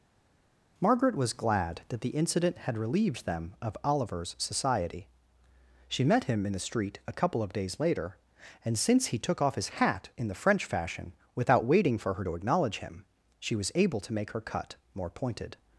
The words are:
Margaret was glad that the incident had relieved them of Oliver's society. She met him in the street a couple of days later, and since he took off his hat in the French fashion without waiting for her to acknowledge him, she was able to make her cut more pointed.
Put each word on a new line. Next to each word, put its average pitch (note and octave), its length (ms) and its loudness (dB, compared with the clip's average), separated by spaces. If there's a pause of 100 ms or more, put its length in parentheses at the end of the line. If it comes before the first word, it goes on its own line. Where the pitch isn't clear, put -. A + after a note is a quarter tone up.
(800)
Margaret B3+ 360 4
was B2+ 180 0
glad F#2+ 560 0
that A#2 140 -6
the B2 80 -2
incident E3 480 0
had A#2 180 -4
relieved C3 480 0
them E2 380 -4
of A2+ 200 -4
Oliver's A#2+ 540 -2
society. F2+ 720 -2 (800)
She - 160 0
met A3+ 200 4
him G#2+ 200 0
in G2+ 80 -2
the G2 60 -4
street G2+ 480 -2
a - 60 -10
couple F3+ 280 0
of G2+ 120 -4
days F#2+ 260 -4
later, A#2+ 400 -2 (440)
and A2+ 140 0
since B3+ 300 4
he A#2 120 -4
took - 220 -2
off C#3+ 140 2
his - 140 -4
hat C3 500 -2
in A2+ 80 -4
the F#2+ 80 -4
French - 320 2
fashion F2 460 -4 (220)
without A#2+ 300 4
waiting C#3 320 4
for G2 180 -2
her G2 100 -4
to F2 120 -2
acknowledge A#2 440 0
him, - 260 -12 (340)
she - 160 -4
was G2+ 220 -2
able E3+ 240 2
to - 120 -8
make G#2 180 -4
her - 100 -4
cut - 340 -8 (200)
more F2+ 160 -6
pointed. - 460 -6 (220)